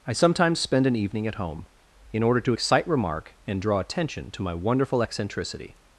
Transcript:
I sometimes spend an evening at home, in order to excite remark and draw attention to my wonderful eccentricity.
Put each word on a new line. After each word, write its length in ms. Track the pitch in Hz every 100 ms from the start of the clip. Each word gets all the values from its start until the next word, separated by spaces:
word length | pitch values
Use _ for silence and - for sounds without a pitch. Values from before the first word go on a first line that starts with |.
I 80 | -
sometimes 460 | 117 170 170 170 165
spend 280 | - 135 135
an 80 |
evening 320 | 117 101 110 110
at 80 |
home, 320 | 98 87 78 - _ _ _ -
in 100 | 110
order 160 | 113 123
to 140 | 127
excite 360 | 113 - 139 180
remark 480 | 143 92 80 - _ -
and 160 | 98
draw 180 | 104 98
attention 500 | 90 - 160 - 64
to 100 | -
my 100 | 92
wonderful 500 | 85 98 131 135 127
eccentricity. 760 | 110 - 101 - - - - - _